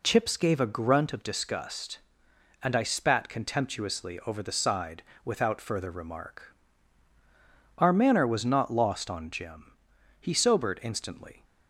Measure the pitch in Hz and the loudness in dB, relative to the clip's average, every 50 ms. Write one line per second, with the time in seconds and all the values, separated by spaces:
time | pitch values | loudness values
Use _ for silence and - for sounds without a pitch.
0 | - - - 226 226 - - - - 165 165 135 131 110 101 - 113 120 131 143 | 0 4 4 4 4 2 -4 0 2 2 4 4 2 -2 0 -2 4 4 4 4
1 | 151 139 - 104 _ 107 98 - - - 113 85 - - - - - - - - | 4 0 -4 -8 _ -6 -6 -6 -6 -4 -6 -6 -6 -8 -10 -12 -10 -12 -14 -16
2 | _ _ _ _ _ _ _ _ _ _ _ _ - 131 120 117 110 - - - | _ _ _ _ _ _ _ _ _ _ _ _ -4 0 0 0 0 0 -4 0
3 | _ 151 135 117 - - - 113 110 - - 143 135 - - - 104 95 - - | _ 2 2 2 0 -6 -8 -8 -8 -2 -2 -2 -2 -2 -4 -6 -4 -4 -6 -6
4 | - 92 87 90 - 117 107 107 98 - - - - 120 101 92 87 80 82 82 | -8 -10 -12 -8 -6 -6 -6 -6 -6 -6 -4 -2 0 0 0 -2 -4 -8 -12 -16
5 | - - - - _ 117 107 - 123 110 107 - - - 110 98 90 92 82 87 | -20 -20 -20 -12 _ -8 -2 0 0 0 0 -4 -4 -6 -4 -4 -4 -6 -8 -10
6 | 82 82 80 80 - - _ - - - _ _ _ _ _ _ _ _ _ _ | -10 -10 -10 -12 -12 -14 _ -20 -20 -20 _ _ _ _ _ _ _ _ _ _
7 | _ _ _ _ _ _ _ _ _ _ _ _ _ _ _ - 170 180 180 196 | _ _ _ _ _ _ _ _ _ _ _ _ _ _ _ 4 4 4 6 6
8 | 247 269 247 190 143 117 113 107 107 120 135 139 127 - 117 117 117 104 95 - | 6 6 6 6 4 4 2 0 2 2 2 2 2 2 2 2 2 2 0 -4
9 | - - 92 82 80 80 - - 90 82 80 78 78 - _ _ _ _ _ _ | -6 -8 -8 -8 -8 -10 -10 -10 -12 -12 -14 -20 -20 -20 _ _ _ _ _ _
10 | _ _ _ _ - 175 170 - - 240 233 180 120 101 90 - - 117 104 - | _ _ _ _ -6 -2 0 2 4 6 4 4 4 0 -2 -2 -6 -6 -6 -6
11 | - - - - - - - - _ _ _ _ _ | -8 -8 -12 -12 -14 -18 -20 -20 _ _ _ _ _